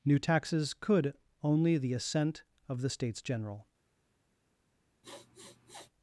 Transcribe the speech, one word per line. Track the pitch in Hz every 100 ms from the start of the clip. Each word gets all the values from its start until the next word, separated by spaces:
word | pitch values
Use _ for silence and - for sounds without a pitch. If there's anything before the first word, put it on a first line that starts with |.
New | 143 143
taxes | - 160 - 160 147
could | - - 202 139 - _ _
only | 151 151 165 160
the | 127
assent | 123 - 156 151 156 - _ -
of | 123
the | 131
States | - 120 107
General. | - 117 107 104 - _ _ _ _ _ _ _ _ _ _ _ _ _ - - - - - - _ - - _